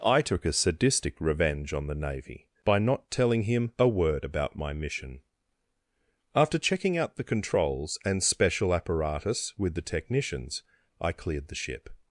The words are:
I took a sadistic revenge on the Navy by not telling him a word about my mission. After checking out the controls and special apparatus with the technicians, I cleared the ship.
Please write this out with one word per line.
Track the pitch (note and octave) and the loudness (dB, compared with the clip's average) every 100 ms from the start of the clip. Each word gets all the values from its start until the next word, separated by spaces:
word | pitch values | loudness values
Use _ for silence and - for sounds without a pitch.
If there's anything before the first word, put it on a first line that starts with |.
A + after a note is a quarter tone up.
I | A2 C3+ | 4 2
took | D3 F#2+ | 2 0
a | E2 | 0
sadistic | - F#2 D#2+ B2+ - C#2+ - | 2 0 2 2 2 -2 -2
revenge | D#2 D2+ D#2+ D2 D2 | 0 2 2 2 -4
on | D2 D2 | -4 -4
the | |
Navy | D2 D2 C#2 - - _ _ | -4 -4 -6 -10 -16 _ _
by | - G2+ | 2 4
not | A2 C3+ _ | 2 0 _
telling | - A#2+ A#2 | 0 2 2
him | G#2+ A#2+ A#2 - | 2 0 0 4
a | B2+ | 4
word | G2+ E2 C#2+ | 6 2 2
about | C#2 D2 D2 | -2 -2 -4
my | C#2 D2 | -4 -6
mission. | D2+ D#2 - C2+ C2 _ _ _ _ _ _ _ _ _ _ _ | -4 -6 -8 -12 -16 _ _ _ _ _ _ _ _ _ _ _
After | C#3 D3+ D#3+ | 2 2 2
checking | - F#3+ G3 F3 | 0 0 0 0
out | D#3 | -2
the | - | -6
controls | - A2 - G2+ D2+ C2+ D#2 - | -2 -2 2 2 2 -2 -6 -4
and | G2 F#2+ | -2 0
special | - - G2 - F#2+ | 0 2 2 2 0
apparatus | F2 - E2 D#2 D2+ G2+ A#2+ - - | 0 0 -2 0 -2 -4 -4 -6 -4
with | F#2+ | -2
the | E2 | -2
technicians, | - E2 - C3 - C#2 B1+ - _ _ _ _ | -4 -6 -2 -4 -2 -8 -8 -12 _ _ _ _
I | E2+ | -4
cleared | - - D2 C#2+ | -4 -6 -6 -6
the | |
ship. | - - B1 - - _ | -10 -8 -10 -12 -20 _